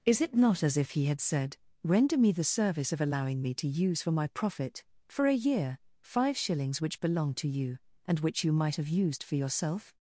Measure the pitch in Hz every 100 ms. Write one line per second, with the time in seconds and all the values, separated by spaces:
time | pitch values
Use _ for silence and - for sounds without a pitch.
0 | - 226 330 240 240 190 151 143 139 151
1 | 143 147 - 147 135 - - _ 160 190
2 | 277 302 220 175 160 - 208 156 135 147
3 | 147 139 135 131 131 123 143 147 185 165
4 | 170 160 151 - 214 - 131 - _ -
5 | _ - 277 269 254 254 135 131 - _
6 | - 240 269 277 - 156 135 139 156 -
7 | 170 170 147 131 147 135 127 127 - -
8 | - 160 160 - 165 156 156 151 147 175
9 | 180 139 - 143 135 - 156 190 - _
10 | _